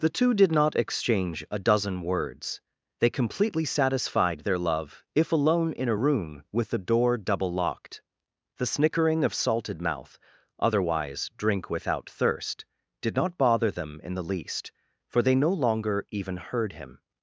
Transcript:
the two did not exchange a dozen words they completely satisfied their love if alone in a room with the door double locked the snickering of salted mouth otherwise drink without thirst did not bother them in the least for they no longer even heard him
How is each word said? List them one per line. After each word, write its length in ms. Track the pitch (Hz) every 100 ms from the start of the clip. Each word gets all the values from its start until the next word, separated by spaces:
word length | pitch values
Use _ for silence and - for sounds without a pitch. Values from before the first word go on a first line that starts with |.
the 80 | 156
two 240 | - 247
did 180 | 214 185
not 240 | 156 151
exchange 680 | - - - - 104 90 82 -
a 80 | 104
dozen 420 | 98 107 101 92
words 580 | 85 92 71 71 - - _ _ _ _
they 140 | 120
completely 540 | - 117 - 214 160
satisfied 720 | 160 - 135 131 - 110 90 80
their 180 | 90 92
love 460 | 87 80 80 - _
if 180 | - 160
alone 420 | 160 143 170 165
in 140 | - 127
a 80 |
room 520 | 107 139 131 80 73 _
with 160 | 113 113
the 80 | 113
door 380 | 92 117 123 120
double 340 | 95 95 92
locked 500 | 90 85 - - - _ _ _ _ _ _
the 80 | 123
snickering 580 | - 151 - 160 160
of 100 | 131
salted 460 | - - 117 110 80
mouth 360 | 85 71 - - _ _ _ _
otherwise 720 | 113 104 87 80 71 71 - -
drink 320 | 107 98 -
without 400 | 82 92 78 -
thirst 560 | - 120 78 - - - _ _ _
did 160 | 113 98
not 200 | 170 -
bother 340 | 131 117 110
them 280 | 90 78 76
in 140 | -
the 80 | 92
least 480 | 85 95 - - - _ _ _
for 160 | _ 123
they 140 | 113
no 160 | 131 151
longer 560 | 185 123 110 110 101 -
even 260 | 104 95 90
heard 340 | - 123 107
him 300 | 82 67 64 _ _